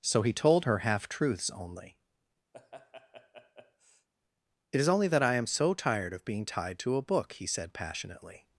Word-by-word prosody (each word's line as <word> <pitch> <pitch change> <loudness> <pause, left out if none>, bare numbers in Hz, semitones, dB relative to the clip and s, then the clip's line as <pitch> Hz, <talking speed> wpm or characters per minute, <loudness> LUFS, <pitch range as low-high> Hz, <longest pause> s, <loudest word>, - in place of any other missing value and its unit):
So 115 - +3
he 115 0 +1
told 160 +7 +5
her 110 -5 +2
half 105 -1 -1
truths - - -1
only. 90 0 -14 2.7
'It 140 - +1
is 150 +5 +4
only 195 +1 +4
that 150 -5 +4
I 125 0 +4
am 120 -1 0
so 155 +10 +2
tired 100 - -2
of 90 0 -12
being 105 -1 -5
tied 90 -3 -6
to 125 +1 -1
a 135 - 0
book,' - - -1
he - - -12
said - - -3
passionately. - - -10
115 Hz, 170 wpm, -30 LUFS, 100-145 Hz, 2.7 s, told